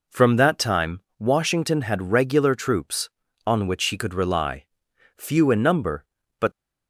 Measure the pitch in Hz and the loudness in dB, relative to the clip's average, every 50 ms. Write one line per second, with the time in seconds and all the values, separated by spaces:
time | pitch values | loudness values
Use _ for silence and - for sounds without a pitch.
0 | _ _ - - 127 123 120 113 131 151 151 - - 117 98 85 80 80 85 95 | _ _ 2 2 4 4 6 4 2 2 2 -2 -2 0 0 0 0 -2 -6 -10
1 | _ _ _ _ 107 117 135 160 160 - - 170 156 - 160 151 123 117 110 92 | _ _ _ _ -2 0 0 0 0 -2 -2 -2 -2 -2 -2 -2 -2 -4 -4 -4
2 | 95 90 104 123 135 131 139 151 139 139 131 - - - 120 87 71 _ - - | -2 0 0 0 2 2 2 2 2 2 0 -2 -2 -2 -2 -2 -2 _ -8 -8
3 | - - _ _ _ _ _ _ _ 104 117 110 101 90 92 - - - 104 98 | -8 -10 _ _ _ _ _ _ _ -2 0 0 0 -2 -2 -4 -4 -6 -4 -6
4 | - 104 90 92 92 90 90 82 78 69 65 69 _ _ _ _ _ _ _ _ | -6 -6 -2 -2 -2 0 0 -2 -2 -4 -6 -10 _ _ _ _ _ _ _ _
5 | _ _ _ _ - - 143 160 160 135 117 107 117 156 180 165 107 82 73 73 | _ _ _ _ -8 -2 2 2 4 4 4 2 2 2 2 0 -2 -4 -6 -6
6 | _ _ _ _ _ _ _ _ - 110 _ _ _ _ _ _ _ | _ _ _ _ _ _ _ _ -4 -4 _ _ _ _ _ _ _